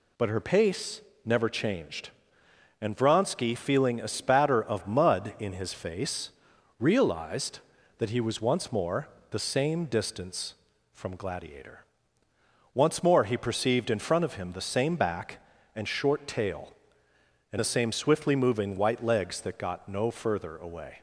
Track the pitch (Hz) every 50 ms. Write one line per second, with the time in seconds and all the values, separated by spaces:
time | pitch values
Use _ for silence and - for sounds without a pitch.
0 | _ _ _ _ 120 104 107 110 - - 170 202 226 202 180 - - - - -
1 | - - _ _ _ 110 117 120 113 110 - - - 110 98 85 76 73 - -
2 | - - _ _ _ _ _ _ _ _ _ _ _ _ _ _ 107 104 104 -
3 | 127 143 156 185 196 190 - - 123 117 120 - - - 139 135 135 127 120 117
4 | - 107 - - - - 127 135 147 143 131 113 107 - 110 95 87 95 107 139
5 | 165 165 110 92 104 110 - - 110 101 92 92 95 87 - - - 87 80 92
6 | 135 - - - - - _ _ _ _ _ _ _ _ _ _ 113 151 208 269
7 | 240 131 85 80 80 78 92 135 - - - - _ _ _ _ _ _ _ _
8 | 120 101 113 123 113 113 107 - 110 117 147 185 - - 127 104 87 85 92 127
9 | 143 - - - _ _ - 107 - - - 139 139 151 160 170 170 131 117 110
10 | 101 - - - 90 92 - - - - - _ _ _ _ _ _ _ _ -
11 | - 98 95 85 98 92 90 90 82 76 71 67 - - - - - _ _ _
12 | _ _ _ _ _ _ _ _ _ _ _ _ _ _ _ 123 147 160 - -
13 | - 175 180 151 110 98 123 113 - 123 107 - - 131 123 123 107 - 113 104
14 | - - 160 170 175 139 - - 92 90 90 85 - - - 127 131 156 175 151
15 | 98 87 85 85 - - - - - _ _ _ _ _ _ 110 104 - - -
16 | - 139 147 - 143 - - 135 110 98 80 71 - - - _ _ _ _ _
17 | _ _ _ _ _ _ _ _ _ _ - 104 110 - - 127 120 113 - -
18 | - 147 156 - - 156 143 135 127 127 120 107 101 101 98 92 101 107 120 -
19 | 120 113 117 104 90 90 - - - 98 - - 107 90 90 - - - 98 98
20 | 110 117 113 - - 113 107 95 - 80 78 80 82 85 85 82 73 65 - -